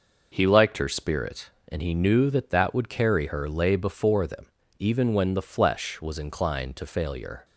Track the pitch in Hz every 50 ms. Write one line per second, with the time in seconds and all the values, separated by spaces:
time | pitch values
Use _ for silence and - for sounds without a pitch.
0 | _ _ _ _ _ _ - - 92 95 101 107 110 107 - - 69 67 - -
1 | _ - 78 69 57 - - - - - _ _ _ - - 76 78 87 82 85
2 | 90 98 110 123 139 143 135 135 - _ - 87 92 - - 123 120 - - -
3 | 117 113 104 85 73 69 - 73 71 76 76 80 87 92 98 95 85 98 - -
4 | - 107 107 101 87 - - - - _ _ _ _ _ _ _ 95 107 117 131
5 | 127 120 107 101 92 92 95 95 - - - - 104 78 57 - - - - -
6 | 78 78 73 78 73 73 - - 90 82 71 67 65 65 67 - 76 - - 90
7 | 82 71 67 62 50 50 - - _ _ _